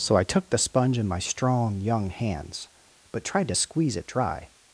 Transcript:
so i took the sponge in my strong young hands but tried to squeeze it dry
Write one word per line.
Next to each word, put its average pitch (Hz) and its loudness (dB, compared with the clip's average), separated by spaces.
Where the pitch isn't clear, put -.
so 110 4
i 90 6
took - 0
the - 2
sponge 127 2
in 107 0
my 92 0
strong 117 0
young 104 0
hands - -6
but - -6
tried 190 -2
to - -2
squeeze 143 -2
it - -8
dry 95 -4